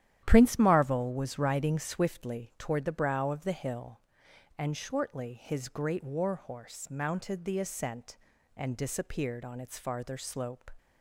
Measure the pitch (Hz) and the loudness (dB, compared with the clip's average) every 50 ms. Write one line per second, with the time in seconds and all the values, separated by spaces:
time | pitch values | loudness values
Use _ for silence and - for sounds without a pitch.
0 | _ _ _ _ - - - 226 247 247 - - 220 196 170 156 143 131 135 123 | _ _ _ _ 6 10 12 12 12 10 8 4 6 8 8 8 6 4 2 0
1 | 123 127 127 131 135 135 - - 143 139 139 143 143 151 156 156 - - - - | 0 -2 -2 -4 -4 -4 -2 0 0 2 2 2 2 0 0 0 -2 -6 0 0
2 | 175 165 - - - 123 120 117 120 - _ _ - - 156 147 135 165 156 - | 0 0 0 -6 -8 -8 -8 -8 -10 -14 _ _ -4 -2 -2 0 -2 -4 -2 0
3 | 151 139 135 135 135 143 147 151 - 190 180 - - 131 120 120 123 123 117 _ | 0 0 0 0 0 -2 -4 -4 -4 -6 -6 -4 -4 -6 -6 -6 -10 -14 -18 _
4 | _ _ _ _ _ - - - - _ - - 151 147 151 - - - 262 277 | _ _ _ _ _ -20 -20 -20 -20 _ -10 -6 -4 -4 -4 -4 -6 -4 -2 -2
5 | 285 - - 139 123 120 123 120 - - 156 139 127 123 _ 147 147 151 170 180 | -2 -2 -4 -8 -8 -8 -10 -14 -6 -6 -4 -4 -4 -8 _ -4 -2 -2 -2 -4
6 | 156 135 139 156 180 196 190 - - - 127 120 117 - - - - - 135 139 | -6 -6 -4 -2 -2 -2 -2 -6 -8 -12 -12 -12 -12 -16 -16 -16 -12 -10 -6 -4
7 | 147 151 170 185 - - 196 180 170 196 190 190 196 - - - - 123 117 120 | -2 -2 -2 -4 -4 -6 -8 -6 -4 -4 -4 -4 -4 -4 -6 -6 -6 -6 -6 -10
8 | - - - _ _ _ _ _ _ _ _ - 139 131 123 - 143 131 - - | -14 -18 -20 _ _ _ _ _ _ _ _ -6 -6 -6 -4 -4 -6 -4 -4 -6
9 | 175 _ - 170 143 123 120 120 127 127 120 123 127 - - - - 143 123 120 | -6 _ -4 -4 -4 -4 -4 -8 -10 -10 -10 -12 -12 -12 -14 -8 -6 -4 -4 -4
10 | 123 - 135 127 - - - 139 123 120 127 - - - - - _ _ _ _ | -6 -6 -8 -8 -8 -8 -6 -6 -6 -6 -8 -12 -14 -16 -16 -16 _ _ _ _